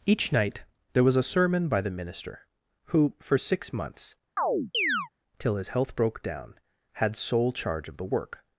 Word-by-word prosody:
Each 210 +1 +3
night 105 -1 +1 0.3
there 125 - +6
was 130 0 +6
a 130 - +4
sermon 180 +3 +3
by 100 -10 +2
the 105 - -4
minister, 90 0 -10 0.4
who, 150 -3 +3
for 135 - +2
six 190 +7 -1
months, - - -7 1.2
till 110 -5 0
his 95 - -4
health 130 +1 -2
broke 115 -2 0
down, - - -8 0.4
had 110 -1 0
sole 120 +3 +3
charge 80 -10 -4
of - - -14
the - - -7
work. - - -4
125 Hz, 170 wpm, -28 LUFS, 100-145 Hz, 1.2 s, there